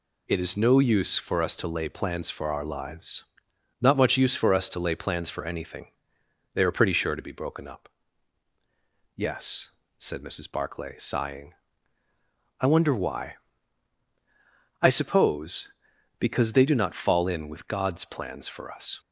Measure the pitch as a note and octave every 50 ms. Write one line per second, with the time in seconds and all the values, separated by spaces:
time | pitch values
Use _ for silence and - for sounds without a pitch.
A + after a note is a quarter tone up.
0 | _ _ _ _ _ - G#2 F2+ F2+ E2+ - G2+ A2 A#2+ C3 C3+ C#3 B2 A2 G2
1 | F#2 - - - - - F2+ E2+ E2 D#2+ - - - E2+ E2 E2 D#2+ D2+ - -
2 | G#2+ F#2 F2 F2 E2+ - - - D#2 D2+ D2+ D2 D2 D2+ D2+ C#2 C#2 C#2 E2+ E2+
3 | - - - - - _ _ _ _ _ _ _ _ _ _ _ A#2+ B2+ D3 C3+
4 | C3 A#2+ - C3+ C3 B2+ - - - G#2+ F#2+ F#2+ - - - F2 F2 E2+ E2 -
5 | - G2+ F2+ F2 E2+ - - - D2 E2 E2+ E2+ D#2+ - - C#2 C2 _ _ _
6 | _ _ _ _ _ _ _ _ _ _ _ G2+ F#2+ F2+ - - A#2+ G2 F2 -
7 | - E2 D2+ D2 D2 D2 C2+ - D#2 D2 - - C#2+ C#2 C2+ - _ - _ _
8 | _ _ _ _ _ _ _ _ _ _ _ _ _ _ _ _ _ _ _ _
9 | _ _ _ - G2+ - C#2 - - - - - - - _ _ _ _ _ _
10 | - - - C#2 C#2+ C#2+ - - - - - C#2 C#2 C#2 - - C#2 C#2 C2 -
11 | - - - C#2+ C#2+ C#2+ C#2 C#2 C#2+ C#2+ _ _ _ _ _ _ _ _ _ _
12 | _ _ _ _ _ _ _ _ _ _ _ _ - C3+ D#3 D#3+ E3 D3+ C3 G#2
13 | F#2 D#2 B1+ A#1 C2 - - - _ _ _ _ _ _ _ _ _ _ _ _
14 | _ _ _ _ _ _ _ _ _ _ _ _ _ _ _ _ - C3 - -
15 | C#3+ - - G3 E3+ G2+ D2+ D2 D#2 D#2+ - - - - _ _ _ _ _ _
16 | _ _ _ _ A#2 A#2 - - A#2 A2 A2 C3 C3+ C#3+ D3+ A#2+ G2+ F2+ - -
17 | - G#2 F2+ F2 F2 F#2 F2+ D#2+ D2+ D2+ D2+ - - _ - G2 G2 F#2+ F2 F2
18 | - _ - - D2 B1+ C2 C#2+ D2 - - - B1+ C2+ - - - - - -
19 | _ _